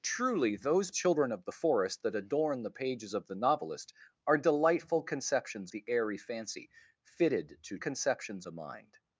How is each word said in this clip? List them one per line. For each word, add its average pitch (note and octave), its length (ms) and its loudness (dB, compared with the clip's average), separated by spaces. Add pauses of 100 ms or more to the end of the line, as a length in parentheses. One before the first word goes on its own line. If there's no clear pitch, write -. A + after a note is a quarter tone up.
Truly, F#3 520 2
those E3 360 2
children D3 400 2
of G2 120 -4
the - 80 -6
forest A2 520 2
that G#2+ 140 0
adorn C3 480 0
the G2 140 -6
pages B2 360 -4
of G2 140 -4
the G2 80 -8
novelist G2+ 580 0 (340)
are D3+ 100 6
delightful D#3+ 640 2
conceptions B2 680 -4
the G#2 160 -10
airy A2 300 0
fancy, - 520 -10 (320)
fitted C3 640 0
to F#2+ 160 -10
conceptions A#2 680 -4
the F2 100 -12
mind. E2 480 -14 (200)